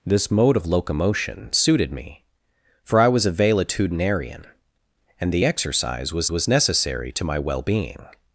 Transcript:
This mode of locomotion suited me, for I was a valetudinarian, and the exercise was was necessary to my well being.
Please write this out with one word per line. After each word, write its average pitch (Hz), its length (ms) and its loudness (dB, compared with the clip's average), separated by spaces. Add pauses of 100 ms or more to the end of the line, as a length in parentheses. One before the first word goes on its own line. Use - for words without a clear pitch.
This 101 260 2
mode 120 260 4
of 85 80 -2
locomotion 87 880 -2
suited 147 400 2
me, - 300 -14 (600)
for 113 160 2
I 117 80 6
was 123 180 2
a 98 60 2
valetudinarian, 90 1120 0 (760)
and 90 120 -2
the 87 140 2
exercise 67 680 -2
was 82 180 -2
was 82 180 -2
necessary 69 640 0
to - 120 -4
my 73 140 -2
well 71 220 -2
being. 95 380 -4 (360)